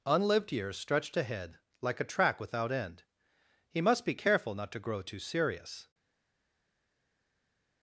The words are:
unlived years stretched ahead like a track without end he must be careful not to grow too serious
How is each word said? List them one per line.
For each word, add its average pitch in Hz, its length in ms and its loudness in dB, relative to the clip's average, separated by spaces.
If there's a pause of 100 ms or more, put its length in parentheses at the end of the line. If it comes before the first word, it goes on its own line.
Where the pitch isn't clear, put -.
unlived 202 460 4
years 98 280 -4
stretched - 360 0
ahead 107 440 -4 (200)
like 123 200 -2
a - 40 -2
track - 380 2
without 117 320 -2
end 95 320 -4 (640)
he 165 120 -2
must 233 240 4
be 147 100 0
careful 190 400 2
not 101 180 -6
to 117 60 -6
grow 107 240 -4
too 101 160 -10
serious - 720 -4 (2000)